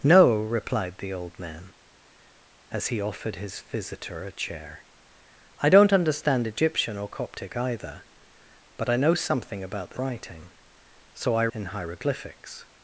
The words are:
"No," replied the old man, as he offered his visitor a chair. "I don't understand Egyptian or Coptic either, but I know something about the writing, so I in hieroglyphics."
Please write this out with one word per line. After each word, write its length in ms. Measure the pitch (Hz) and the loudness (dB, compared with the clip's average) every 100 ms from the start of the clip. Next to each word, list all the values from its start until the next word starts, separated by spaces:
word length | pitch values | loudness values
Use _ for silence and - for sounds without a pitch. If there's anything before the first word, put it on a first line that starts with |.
"No," 380 | 143 185 151 110 | 8 8 8 6
replied 560 | 107 113 - 117 92 90 | 0 -2 0 -2 -2 -6
the 160 | 95 | -8
old 240 | 95 90 - | -6 -8 -10
man, 360 | 85 80 92 - _ _ - - - - _ _ - | -10 -10 -14 -20 _ _ -20 -20 -20 -20 _ _ -8
as 160 | 107 - | -6 -4
he 140 | 113 | -2
offered 340 | 101 95 113 | -4 -4 -6
his 260 | 92 101 - | -6 -10 -10
visitor 640 | - 117 95 - - 82 | -8 -8 -6 -10 -10 -8
a 80 | 95 | -10
chair. 540 | - - 80 76 78 - - - - - - - - | -8 -8 -8 -12 -16 -20 -20 -20 -20 -20 -20 -20 0
"I 80 | 151 | 8
don't 240 | 190 202 | 8 8
understand 540 | 196 160 147 - 127 113 | 6 2 0 0 0 0
Egyptian 500 | 107 160 - - 101 | 0 0 0 -4 -6
or 100 | 104 | -8
Coptic 480 | - 123 - 98 | -6 -8 -8 -8
either, 480 | 120 127 117 78 73 - - - - - - - - | -4 -4 -4 -8 -12 -18 -20 -20 -20 -20 -20 -20 -6
but 120 | 113 | 0
I 80 | 123 | 2
know 180 | 147 | 2
something 480 | 170 - 139 - 101 | 2 0 -4 -2 -8
about 280 | 95 101 90 | -6 -8 -6
the 80 | - | -6
writing, 520 | 131 120 - 82 80 - - - - - - | -6 -6 -10 -16 -16 -20 -20 -20 -20 -20 -20
so 220 | - 131 | -4 0
I 120 | 113 113 | 2 0
in 140 | 113 92 | -2 -6
hieroglyphics." 1000 | 98 85 87 143 131 80 - - - - - | -6 -6 -4 -4 -4 -10 -16 -18 -18 -20 -20